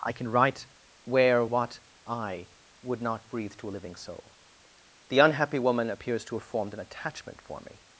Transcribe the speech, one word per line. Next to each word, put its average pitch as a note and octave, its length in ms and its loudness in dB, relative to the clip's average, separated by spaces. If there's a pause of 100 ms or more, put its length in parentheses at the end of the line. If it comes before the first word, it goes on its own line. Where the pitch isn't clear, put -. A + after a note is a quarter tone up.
I A#2 80 -2
can B2 160 -8
write B2 400 2 (380)
where B2 400 6
what A#2 360 -2 (260)
I G#2 420 -6 (340)
would B2 200 -4
not A2+ 280 -4
breathe A2 280 -6
to A2+ 100 -10
a G2 40 -6
living F2+ 260 -10
soul. - 360 -14 (800)
The B2+ 100 4
unhappy D3 400 4
woman A#2+ 320 0
appears A2+ 360 -4
to A#2 100 -8
have G#2+ 80 -8
formed G#2 300 -6
an G2+ 60 -12
attachment - 600 -12
for - 220 -12
me. - 180 -20 (200)